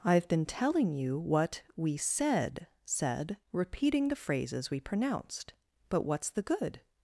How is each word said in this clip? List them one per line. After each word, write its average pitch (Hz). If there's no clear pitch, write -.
I've 175
been 160
telling 269
you 135
what 160
we 160
said 170
said 147
repeating 277
the 285
phrases 127
we 139
pronounced, -
but 175
what's -
the 208
good? 311